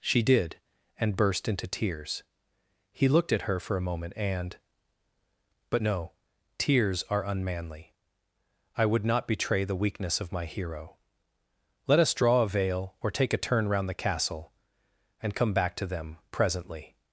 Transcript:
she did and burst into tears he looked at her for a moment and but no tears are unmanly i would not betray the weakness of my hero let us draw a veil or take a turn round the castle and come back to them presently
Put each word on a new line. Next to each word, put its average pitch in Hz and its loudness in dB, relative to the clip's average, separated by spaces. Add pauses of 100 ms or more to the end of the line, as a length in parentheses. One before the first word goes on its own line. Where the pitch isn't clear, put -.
she 120 2
did 110 4 (440)
and 107 0
burst 98 2
into 98 -2
tears 80 -6 (680)
he - 2
looked 156 4
at 101 2
her 92 0
for 98 -2
a 90 -2
moment 85 -4
and 92 -2 (1120)
but 120 0
no 95 -2 (440)
tears 107 2
are 104 0
unmanly 87 -6 (840)
i 113 2
would 107 2
not 113 2
betray 98 0
the 95 -2
weakness 95 -2
of 90 -6
my 87 -4
hero 82 -8 (920)
let 143 6
us 160 4
draw 120 4
a 107 2
veil 95 0
or 107 0
take - 0
a - -2
turn 110 2
round 98 0
the 92 -6
castle 82 -4 (680)
and 104 -4
come 113 2
back 92 2
to 98 -4
them 80 -6 (120)
presently 87 -2 (180)